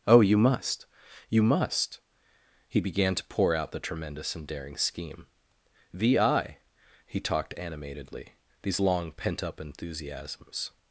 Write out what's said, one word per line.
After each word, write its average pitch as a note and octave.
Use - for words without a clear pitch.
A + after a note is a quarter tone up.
"Oh, A#2
you G#2
must! -
You A2+
must!" -
He -
began F#2+
to -
pour F#2
out D#2
the -
tremendous D2+
and D#2+
daring C#2+
scheme. -
V A2+
I A2+
He G2
talked -
animatedly, D2
these G2
long F2+
pent -
up E2+
enthusiasms. D2+